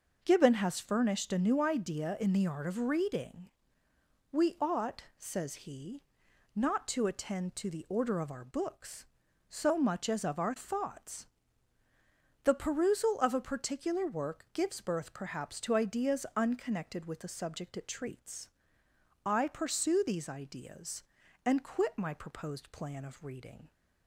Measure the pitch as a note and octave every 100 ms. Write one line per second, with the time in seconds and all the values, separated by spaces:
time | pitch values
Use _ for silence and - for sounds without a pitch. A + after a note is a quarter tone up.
0 | _ _ - F4+ B3+ A3 F#3+ - - A#3+
1 | A#3 F#3+ - F#3 F#3+ C#4 D4+ D4+ F3 D3+
2 | D#3 G3 G3+ F#3+ F#3 C#3+ D3+ G3 A#3+ D#4
3 | G4 A3 A#2+ - F3+ _ _ _ _ _
4 | _ _ _ C#4+ E4+ - D4+ D#4 A3 -
5 | - _ - G3 D3 - - C3+ D3+ C#4
6 | _ _ _ _ _ G#3 C#4 - - B3+
7 | G3+ - - F#3+ F3+ - G3+ D#3+ - G3+
8 | B3 F#3 D3+ C3 B2+ C4+ G4 - - -
9 | - _ _ _ _ - D4+ E4 B3 F3
10 | - A3 E3+ D3 F3+ B3+ - G4+ G4+ -
11 | - - - _ _ _ _ _ _ _
12 | _ _ _ _ - C#4 D4+ D4 F4+ G#4
13 | A4 G#4 B3+ B3+ - C4 - C#4 E4 F4
14 | F4+ E3 C#3+ - - - D#4+ - - E3
15 | - - F#3 E3 D3 - - A3 A3 A#3
16 | C4 C#4 - - A3+ B3 - F#3+ D3+ F3
17 | E3 D#3+ F3+ - E3+ D#3+ F3 - - -
18 | B3 - - - - _ _ _ _ _
19 | _ _ G3 G#3 D4 - D#4+ - D#4 F4+
20 | F#4+ F3+ D3+ C#3 C#3 C3 - - E3+ -
21 | _ _ _ _ B3+ C4+ - - G#4+ -
22 | E3+ D3+ - - D#3 C#3+ - - D3 C#3
23 | C3+ - D3 B2+ A#2 - E3 _ _ _